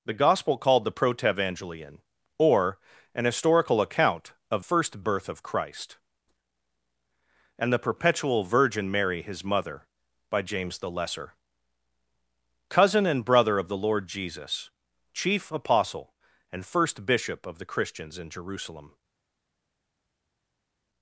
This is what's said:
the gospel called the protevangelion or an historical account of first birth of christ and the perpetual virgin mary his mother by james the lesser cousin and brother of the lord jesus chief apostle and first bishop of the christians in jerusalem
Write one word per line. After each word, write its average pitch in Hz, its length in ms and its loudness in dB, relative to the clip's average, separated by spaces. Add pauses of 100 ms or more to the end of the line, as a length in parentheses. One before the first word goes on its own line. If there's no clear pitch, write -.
the 117 100 -6
gospel 143 440 2
called 131 260 4
the 104 80 -2
protevangelion 92 1080 -2 (400)
or 104 400 4 (340)
an 120 120 -4
historical 160 560 2
account 98 520 0 (160)
of 104 140 -2
first 160 400 -2
birth 98 300 -2
of 82 120 -10
christ - 540 -6 (1600)
and 120 140 0
the 123 60 2
perpetual 127 680 0
virgin 107 480 0
mary 92 300 -2
his 90 200 -10
mother 92 440 -4 (440)
by 104 120 0
james 92 380 -6
the 92 100 -6
lesser 85 440 -6 (1300)
cousin 196 380 4
and 139 180 0
brother 110 340 6
of 87 120 -2
the 98 80 -2
lord 104 280 0
jesus 85 640 -10 (440)
chief - 360 -2
apostle 110 600 0 (400)
and 92 140 -10
first 160 400 -2
bishop 110 400 -2
of 85 120 -12
the 92 80 -12
christians 85 520 -6
in 85 100 -10
jerusalem 85 720 -12 (2000)